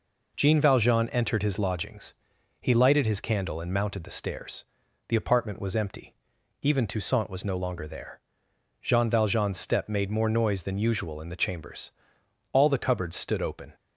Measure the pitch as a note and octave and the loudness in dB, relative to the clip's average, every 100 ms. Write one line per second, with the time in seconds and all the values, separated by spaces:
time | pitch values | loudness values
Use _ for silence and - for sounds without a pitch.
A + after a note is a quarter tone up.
0 | _ _ _ - C#3+ D#3 C#3+ C3 A2 A#2 | _ _ _ 0 4 6 6 4 4 2
1 | A#2 B2 A#2 A2 G#2 F#2+ G2 F2+ - - | 2 0 0 0 0 0 -2 -2 -6 -8
2 | - - _ _ _ _ - A#2 B2+ D3 | -10 -10 _ _ _ _ 0 4 4 4
3 | A2+ G2+ - G#2+ F2 D#2+ F2 G2 G2+ G2 | 2 0 0 -2 -2 -4 -2 -2 -2 -4
4 | D2 - F#2 C#2+ - - - _ _ _ | -6 -6 -4 -8 -8 -10 -12 _ _ _
5 | - A2 - B2 A2+ G2 G2 G#2 G#2 - | -2 -2 2 0 0 -6 -2 0 -2 -6
6 | - _ _ _ _ _ C#3+ C3+ A2 A2 | -16 _ _ _ _ _ 0 0 0 -2
7 | - B2 G2+ F#2 G2 F#2 F2+ F2 D#2 D2+ | 0 0 0 -4 -2 -2 -4 -4 -8 -10
8 | - - _ _ _ _ _ _ - A#2+ | -12 -18 _ _ _ _ _ _ 0 2
9 | A#2 A2+ G#2+ A2 G#2 F#2+ - A2 - G#2 | 4 2 2 2 2 0 0 0 0 -2
10 | G2 A2 A2 A2+ A2+ G2 - G2 A2+ A2 | 0 0 2 2 2 0 -2 0 0 0
11 | E2 D2+ E2 E2+ - F2 D2+ - - _ | -4 -6 -8 -4 -4 -4 -8 -10 -10 _
12 | _ _ _ _ _ C3+ D3 C#3 - A2 | _ _ _ _ _ 2 4 2 0 0
13 | F2 - - G2 E2+ - C#2+ - _ | -2 -4 -2 -2 -2 -6 -16 -18 _